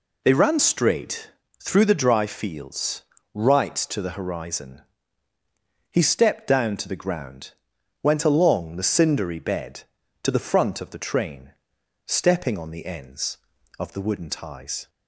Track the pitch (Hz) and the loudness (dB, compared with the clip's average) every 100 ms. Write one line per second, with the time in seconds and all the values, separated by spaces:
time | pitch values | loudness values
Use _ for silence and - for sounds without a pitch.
0 | _ _ 131 135 220 320 - - 117 78 | _ _ 2 4 4 4 0 2 2 2
1 | - - - _ _ _ - 196 208 175 | -4 -12 -14 _ _ _ 0 4 4 4
2 | 127 113 107 - 104 76 67 - - - | 4 4 0 -4 -6 -6 -10 -8 -8 -10
3 | _ _ _ 104 113 139 101 - - - | _ _ _ 0 4 4 2 -6 -6 -4
4 | 90 92 92 85 82 - 67 67 _ _ | -4 -6 -6 -6 -6 -8 -10 -16 _ _
5 | _ _ _ _ _ _ _ _ _ 180 | _ _ _ _ _ _ _ _ _ 2
6 | 165 - 226 - - 135 113 101 87 90 | 2 4 2 2 0 2 2 -4 -6 -6
7 | 95 82 69 67 - _ _ _ _ _ | -4 -6 -8 -14 -20 _ _ _ _ _
8 | 147 151 156 147 175 104 82 85 - - | 0 2 2 4 4 4 -2 -6 -2 2
9 | 160 139 90 82 104 92 64 - _ _ | 4 2 0 -4 -4 -4 -6 -16 _ _
10 | _ _ - 123 - 196 123 90 87 - | _ _ -2 -2 2 2 2 -4 -10 -12
11 | - 135 92 67 67 _ _ _ _ _ | -4 -2 -4 -10 -20 _ _ _ _ _
12 | - - 180 180 131 98 80 82 87 82 | -6 2 2 2 -2 -4 -6 -10 -8 -10
13 | 65 71 - - _ _ _ - 92 101 | -12 -10 -10 -10 _ _ _ -10 -8 -4
14 | 98 95 82 - 80 69 67 - - _ | -4 -4 -6 -10 -10 -12 -10 -10 -12 _